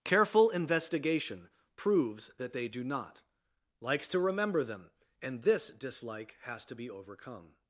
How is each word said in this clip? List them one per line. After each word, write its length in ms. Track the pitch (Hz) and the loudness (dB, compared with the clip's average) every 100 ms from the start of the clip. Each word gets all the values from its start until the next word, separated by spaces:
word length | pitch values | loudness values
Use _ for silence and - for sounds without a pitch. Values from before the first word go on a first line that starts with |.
Careful 460 | - 190 208 214 226 | 4 4 6 6 6
investigation 1000 | 180 160 165 - 165 151 160 - 95 87 _ _ | 4 0 0 2 0 0 0 -2 -8 -14 _ _
proves 540 | - 208 196 120 107 - - | -4 2 4 2 -4 -14 -8
that 160 | 123 | -6
they 160 | 127 120 | -4 -6
do 140 | 123 | -6
not 400 | 127 139 90 - _ _ _ _ _ _ | -4 -4 -6 -14 _ _ _ _ _ _
likes 280 | 120 143 - | -2 -2 0
to 120 | 185 | 0
remember 440 | 185 190 208 170 | 2 0 0 0
them 260 | 117 101 85 _ _ _ | -2 -6 -12 _ _ _
and 200 | 131 127 | -10 0
this 280 | 135 214 - | 2 2 0
dislike 680 | - 127 - 120 110 110 - | -8 -8 -6 -8 -8 -12 -14
has 220 | - 113 - | -12 -10 -10
to 100 | 113 | -10
be 120 | 120 | -10
overcome. 680 | 98 95 101 135 110 85 _ | -12 -14 -16 -14 -16 -18 _